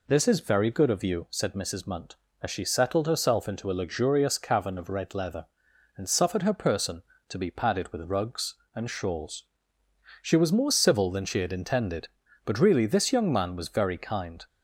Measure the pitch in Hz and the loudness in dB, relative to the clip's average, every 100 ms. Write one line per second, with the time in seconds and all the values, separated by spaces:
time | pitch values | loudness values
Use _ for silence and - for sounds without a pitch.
0 | - 143 247 185 - 101 110 113 143 101 | 2 2 4 2 2 2 2 4 2 4
1 | 98 87 82 - 98 98 90 98 - 85 | 0 -2 -4 -6 -4 -4 -6 -6 -6 -8
2 | - - _ _ - - 98 - 127 165 | -10 -20 _ _ -8 -6 -2 0 2 2
3 | 156 160 - 110 - 98 101 92 87 - | 0 0 2 0 -2 -6 -4 -4 -4 0
4 | 127 143 143 - - 113 98 90 87 98 | 2 2 2 -2 0 0 0 -8 -6 -6
5 | 92 98 92 82 - _ _ _ _ - | -4 -6 -6 -8 -14 _ _ _ _ -12
6 | 95 - 175 214 185 202 151 104 - 85 | -4 0 2 2 -2 0 0 0 -2 -8
7 | _ _ _ 92 90 - 120 92 87 - | _ _ _ -6 -6 -2 -2 -2 -4 -8
8 | 85 98 113 - - - _ 113 120 - | -4 -2 -2 -6 -10 -10 _ -10 -8 -4
9 | 101 82 78 - _ _ _ _ _ _ | -4 -4 -8 -14 _ _ _ _ _ _
10 | - - - 165 165 208 285 - - 113 | -20 -16 2 4 6 4 2 4 4 4
11 | 92 95 98 107 92 92 90 131 104 85 | 2 -2 -2 -2 -2 -4 -2 -2 0 -6
12 | - _ _ _ - 110 202 147 110 190 | -10 _ _ _ -4 4 6 6 4 2
13 | - 247 208 113 87 90 82 - 98 87 | 2 2 2 2 0 -4 -4 0 0 -2
14 | - 104 87 82 - _ | -4 -4 -4 -12 -20 _